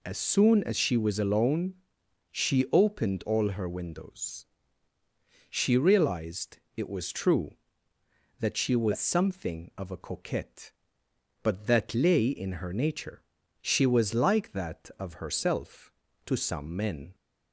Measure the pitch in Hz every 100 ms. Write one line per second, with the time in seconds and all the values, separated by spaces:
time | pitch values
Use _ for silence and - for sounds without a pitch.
0 | - 95 - - 220 220 110 113 - 120
1 | 107 98 101 104 120 160 185 - _ _
2 | _ _ _ - - 135 131 165 208 208
3 | 104 95 - 110 104 92 90 90 87 80
4 | - - - - - _ _ _ _ _
5 | _ _ _ _ _ - - 123 160 202
6 | 143 87 82 85 - - _ - 95 95
7 | 85 - 185 139 76 - _ _ _ _
8 | _ _ _ _ 110 - - 123 110 98
9 | - 170 190 - 92 82 87 - 92 92
10 | - 92 - 117 - - - _ _ _
11 | _ _ _ _ 110 98 - 120 - 117
12 | 165 165 113 - 95 85 90 95 151 -
13 | - - _ _ _ _ - - 135 123
14 | 104 113 151 214 - 98 85 - - -
15 | 95 - 76 - 180 117 - - - _
16 | _ _ - 117 - 78 73 90 104 76
17 | 80 - _ _ _